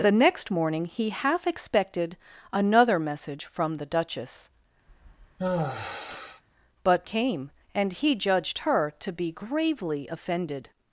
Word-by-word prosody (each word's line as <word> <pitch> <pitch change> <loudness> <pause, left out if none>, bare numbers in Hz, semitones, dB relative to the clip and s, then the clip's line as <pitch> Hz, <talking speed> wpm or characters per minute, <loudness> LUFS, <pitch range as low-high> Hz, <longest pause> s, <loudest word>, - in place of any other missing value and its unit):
The 205 - +7
next 275 - +5
morning 165 -3 0
he 215 +6 -3
half 310 - +1
expected 195 - 0 0.3
another 205 +2 +6
message 150 -2 -5
from 160 -2 -2
the 150 -1 -7
Duchess; 165 +2 -4 2.4
but 180 -1 +5
came, 200 - -2 0.2
and 200 -2 +1
he 295 +7 +3
judged 190 -5 +1
her 265 - +2
to 195 - -5
be 170 -1 -3
gravely 205 - -2
offended. 165 -5 -5
180 Hz, 115 wpm, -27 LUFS, 160-225 Hz, 2.4 s, The